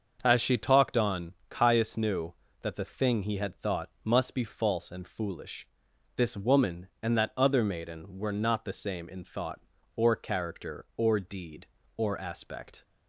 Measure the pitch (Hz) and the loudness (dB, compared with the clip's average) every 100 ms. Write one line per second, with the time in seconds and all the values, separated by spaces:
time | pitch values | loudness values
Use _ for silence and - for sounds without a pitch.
0 | _ _ 127 120 - 123 - 135 135 120 | _ _ 4 4 4 0 4 4 6 2
1 | 104 92 85 - _ - 120 117 110 - | 0 -2 -6 -14 _ 2 4 4 2 0
2 | 110 92 82 _ _ _ 107 101 95 - | -2 -2 -4 _ _ _ -8 -6 -8 -2
3 | 131 117 98 101 101 - 107 90 82 _ | 0 0 0 -2 -4 -4 -2 -2 -4 _
4 | 110 120 127 - 113 - 110 90 - 92 | 2 2 2 -4 -6 -2 0 0 -4 -10
5 | 90 - 107 82 - - - _ _ _ | -12 -6 -6 -6 -10 -14 -16 _ _ _
6 | _ - 120 104 101 139 104 85 90 _ | _ -2 -2 0 4 4 4 -2 -14 _
7 | 113 113 110 - 135 131 104 87 82 82 | 0 2 2 2 2 4 2 0 -6 -10
8 | 85 92 104 101 113 113 - - 101 90 | -12 -6 -4 0 0 0 -2 -4 -4 -4
9 | 85 92 87 104 85 - _ _ _ - | -8 -12 -10 -6 -6 -8 _ _ _ 2
10 | 117 110 - 98 85 - 82 76 - - | 2 2 -2 -2 -2 -8 -10 -10 -12 0
11 | 113 107 92 95 85 76 - _ _ - | 2 2 -2 -10 -10 -14 -18 _ _ -4
12 | 107 101 92 - - 65 - - _ _ | -2 -2 -6 -8 -10 -12 -12 -20 _ _